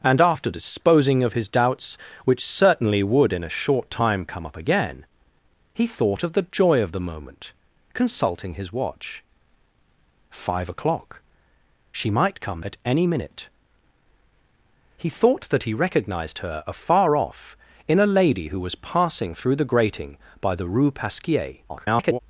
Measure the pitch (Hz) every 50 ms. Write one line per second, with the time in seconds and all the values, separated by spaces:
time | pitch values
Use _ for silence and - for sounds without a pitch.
0 | - 131 131 139 170 175 160 - - - 85 - - - - - _ 175 165 151
1 | 135 139 135 127 123 117 - 120 110 - - 123 120 123 131 - - - - -
2 | - - - - - - - - - - - - 190 190 165 - 117 107 104 101
3 | 101 98 117 143 135 110 92 87 85 80 - - - - 139 123 - _ - -
4 | 117 113 104 95 85 - - 90 82 78 - 80 80 131 175 202 131 82 67 65
5 | 69 _ _ _ _ _ _ _ _ _ _ _ _ _ _ - 240 226 - -
6 | 120 - 98 - - 170 165 202 175 _ - - 190 175 151 123 107 85 80 95
7 | 90 87 80 78 71 65 - _ - - _ _ _ _ _ _ _ _ _ -
8 | 254 233 - - 135 98 87 - - 92 85 98 98 87 98 127 131 82 - _
9 | - - - - _ _ _ _ _ _ _ _ _ _ _ _ _ _ _ _
10 | _ _ _ _ _ _ - - - - 90 90 90 85 87 - - 151 165 -
11 | - _ - - _ _ _ _ _ _ _ _ _ _ _ _ _ _ - -
12 | - 113 101 120 165 196 - - - - 90 82 85 101 - _ _ 123 127 160
13 | 180 175 170 123 82 - _ - - - _ _ _ _ _ _ _ _ _ _
14 | _ _ _ _ _ _ _ _ _ _ _ _ _ _ _ _ _ _ _ -
15 | - 165 - - - 240 262 - - - - 123 - 120 107 113 170 185 - 151
16 | 104 104 95 85 82 82 - - - 87 78 76 - - - - - - 165 190
17 | 196 160 147 143 107 65 - - - - - _ _ _ - - _ - 160 190
18 | 208 208 196 196 185 160 117 92 80 78 - 95 90 90 - _ - - - 175
19 | 180 165 - - 110 87 82 - - 127 139 143 151 123 127 120 113 104 - -
20 | 78 69 71 _ - - - - - 98 92 87 92 87 95 123 143 147 135 -
21 | - 101 - - - - 156 117 78 67 67 - _ _ 76 71 - 104 110 117
22 | - - 139 123 _